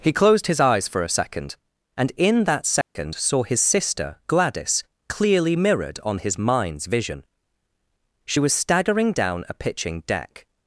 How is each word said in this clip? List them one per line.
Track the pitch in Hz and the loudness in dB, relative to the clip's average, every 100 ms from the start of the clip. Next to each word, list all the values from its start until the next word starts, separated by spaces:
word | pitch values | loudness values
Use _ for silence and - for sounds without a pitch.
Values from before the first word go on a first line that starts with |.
He | 160 | 0
closed | - 202 214 - | 4 6 6 2
his | 151 | 2
eyes | 135 107 - | 4 4 0
for | 95 | -2
a | 85 | -2
second | - 87 - 71 - _ _ _ | -2 -2 -6 -10 -14 _ _ _
and | - 131 - | -4 -4 2
in | 185 233 | 2 4
that | 180 151 | 2 0
second | - - - - 76 | 0 -2 -2 -6 -8
saw | 80 - 135 | -4 0 0
his | 120 123 | 0 0
sister | - 202 - - 73 - - | 2 0 0 -6 -8 -8 -2
Gladys | 165 170 85 73 - - _ _ | 0 0 -4 -4 -4 -6 _ _
clearly | - 208 190 165 170 | -2 2 4 2 2
mirrored | 196 156 71 - | 2 2 -2 -6
on | 107 98 | -4 -2
his | 104 98 | -4 -2
mind's | 107 127 92 76 90 | 0 0 -2 -6 -2
vision. | 117 104 71 - _ _ _ _ _ _ _ _ _ | -2 -2 -10 -14 _ _ _ _ _ _ _ _ _
She | - 147 | -2 0
was | 143 | 2
staggering | - - 175 185 208 226 | 0 2 2 2 2 0
down | 185 95 87 - | 0 -2 -2 -8
a | |
pitching | - - - 85 82 - | -6 -6 -4 -6 -6 -4
deck. | 95 60 - _ _ | -4 -4 -20 _ _